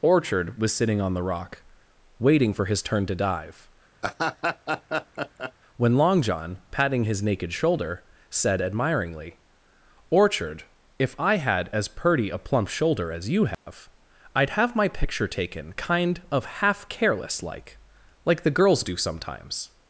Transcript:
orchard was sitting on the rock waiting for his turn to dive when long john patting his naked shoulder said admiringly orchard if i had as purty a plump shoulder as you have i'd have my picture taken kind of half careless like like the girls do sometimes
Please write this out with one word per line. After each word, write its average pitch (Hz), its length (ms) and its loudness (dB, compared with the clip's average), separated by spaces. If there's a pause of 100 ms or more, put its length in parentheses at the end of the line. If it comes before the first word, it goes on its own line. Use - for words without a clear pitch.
orchard 107 580 2
was 107 140 0
sitting 110 260 0
on 95 140 0
the 90 100 -2
rock 90 400 -6 (540)
waiting 135 360 4
for 98 120 0
his 98 180 -2
turn 104 240 0
to 95 80 -2
dive 85 560 -4 (2000)
when 120 200 4
long 170 240 4
john 87 480 -4
patting 135 360 0
his 104 180 -2
naked 95 280 -2
shoulder 87 520 -2 (260)
said 95 320 0
admiringly 92 760 -4 (720)
orchard 160 540 2 (340)
if 127 200 0
i 190 180 2
had 101 340 0
as 107 160 -2
purty 147 400 2
a 85 100 -4
plump 113 300 0
shoulder 117 420 0
as 87 200 -6
you 190 160 2
have - 420 -10 (460)
i'd - 160 2
have 240 260 0
my 208 140 2
picture - 380 0
taken 85 440 -6
kind 175 580 -2
of - 300 -2
half 202 300 0
careless - 520 -2
like - 360 -12 (460)
like 170 200 2
the 147 140 2
girls 185 260 6
do 90 120 -4
sometimes - 760 -8 (180)